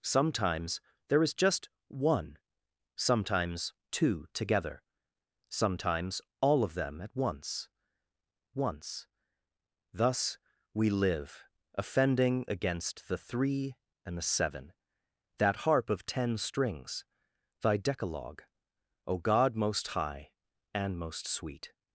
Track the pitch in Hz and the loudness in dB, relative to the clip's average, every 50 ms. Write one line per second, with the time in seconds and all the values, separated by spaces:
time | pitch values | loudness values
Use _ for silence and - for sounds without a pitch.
0 | - - - - 151 160 143 - 107 90 82 80 85 82 - - _ _ _ _ | -6 2 4 4 4 4 2 2 2 2 2 2 -2 -4 -6 -8 _ _ _ _
1 | _ - 139 151 160 151 - - 185 196 190 - - - _ _ _ _ - 135 | _ 2 4 4 4 2 2 2 2 2 2 0 -6 -12 _ _ _ _ -6 0
2 | 131 160 156 98 80 73 73 - _ _ _ _ _ _ _ _ _ _ _ - | 2 2 2 2 -2 -6 -12 -20 _ _ _ _ _ _ _ _ _ _ _ -2
3 | - 135 127 110 95 - 104 90 87 87 85 85 - - _ _ _ _ - - | 2 4 4 4 4 2 2 0 2 0 -4 -6 -8 -10 _ _ _ _ -2 0
4 | 165 135 98 78 76 - _ - 110 101 110 101 82 78 71 - _ _ _ _ | 2 2 2 0 -4 -10 _ -6 0 2 2 2 2 -2 -10 -10 _ _ _ _
5 | _ _ _ _ _ _ _ _ _ _ - - 113 98 92 85 - 95 82 82 | _ _ _ _ _ _ _ _ _ _ -2 0 0 0 0 0 0 0 0 0
6 | 87 95 - - _ _ _ _ - 139 151 139 113 85 80 87 78 71 71 80 | -2 -4 -6 -8 _ _ _ _ 4 4 6 4 2 0 0 -4 -4 -4 -4 -8
7 | 92 110 _ 123 135 110 73 71 76 - - - - _ _ _ _ _ _ _ | -10 -8 _ -2 0 0 -2 -4 -10 -10 -10 -10 -10 _ _ _ _ _ _ _
8 | _ _ _ _ _ _ _ _ _ _ _ 131 139 110 78 73 - - - - | _ _ _ _ _ _ _ _ _ _ _ -2 -2 -2 -4 -6 -12 -12 -14 -14
9 | - _ _ _ _ _ _ _ _ _ _ _ _ _ _ _ _ _ - 90 | -16 _ _ _ _ _ _ _ _ _ _ _ _ _ _ _ _ _ -2 0
10 | 113 127 123 - - - - _ _ _ _ _ _ _ _ 107 113 107 101 98 | 0 0 2 0 -4 -6 -6 _ _ _ _ _ _ _ _ 2 4 4 4 4
11 | 98 95 85 76 71 - - - - _ _ _ _ _ - - 101 - - 135 | 4 2 2 0 -4 -10 -14 -20 -20 _ _ _ _ _ -8 -6 -6 0 2 4
12 | 135 135 131 123 127 127 127 127 - - 101 87 - 92 87 85 - - - - | 4 4 4 4 4 2 2 0 -2 -4 -4 -2 -2 -2 -2 -2 -6 -8 -10 -12
13 | - - 95 - - - - 120 135 139 139 139 135 135 131 _ _ _ _ _ | -6 -6 -6 -6 -6 -6 -2 -2 0 0 0 -2 -4 -6 -8 _ _ _ _ _
14 | _ 98 87 85 82 - - - 85 78 71 71 67 80 _ _ _ _ _ _ | _ -8 -6 -4 -4 -2 0 0 -2 -2 -2 -8 -14 -14 _ _ _ _ _ _
15 | _ _ _ _ _ _ _ - 107 101 98 - - 160 156 131 113 - 107 92 | _ _ _ _ _ _ _ 2 2 2 2 2 2 4 4 4 4 0 -4 -2
16 | - - - 131 123 120 113 107 - - - 139 135 117 85 69 64 - - - | -2 -6 -4 -2 0 0 0 -2 -4 -4 -2 0 0 0 -2 -6 -8 -10 -12 -12
17 | - _ _ _ _ _ _ _ _ _ _ _ - 113 104 104 98 135 135 - | -12 _ _ _ _ _ _ _ _ _ _ _ 0 2 2 2 0 -2 -2 -2
18 | 117 90 78 73 60 62 80 - - _ _ _ _ _ _ _ _ _ _ _ | -4 -4 -4 -6 -8 -10 -12 -14 -20 _ _ _ _ _ _ _ _ _ _ _
19 | _ - 92 90 82 110 107 117 131 131 113 110 107 107 101 - - - - 90 | _ -4 -4 -2 2 2 4 4 4 2 2 0 0 0 0 -2 -6 -4 -4 -2
20 | 78 73 71 69 69 _ _ _ _ _ _ _ _ _ - 101 98 98 92 85 | -2 -2 -6 -10 -14 _ _ _ _ _ _ _ _ _ -6 -4 -2 -2 -2 -4
21 | 85 82 80 - - - - - - 80 71 76 - - _ _ _ _ | -6 -6 -8 -10 -8 -8 -8 -6 -8 -10 -10 -12 -16 -20 _ _ _ _